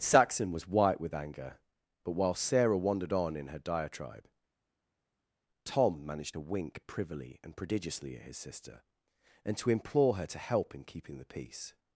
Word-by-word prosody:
Saxon 90 - +7
was 80 +1 -6
white 100 0 +5
with 85 +1 -6
anger, 75 -3 -9 0.4
but 90 - -4
while 90 0 +2
Sarah 120 +1 +4
wandered 100 0 0
on 85 -4 +1
in 70 -3 -8
her 75 0 -10
diatribe, 80 0 -6 1.4
Tom 75 -3 +2
managed 75 +1 -7
to 80 - -8
wink 85 +1 -6
privily 65 -4 -8
and - - -16
prodigiously 85 -10 -5
at - - -16
his - - -12
sister - - -13 0.6
and 105 +1 -3
to 125 - -1
implore 125 +1 +4
her 90 - -4
to - - -9
help - - -1
in 70 -1 -14
keeping 70 -3 -13
the 65 - -18
peace. - - -10
85 Hz, 165 wpm, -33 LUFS, 75-100 Hz, 1.4 s, Saxon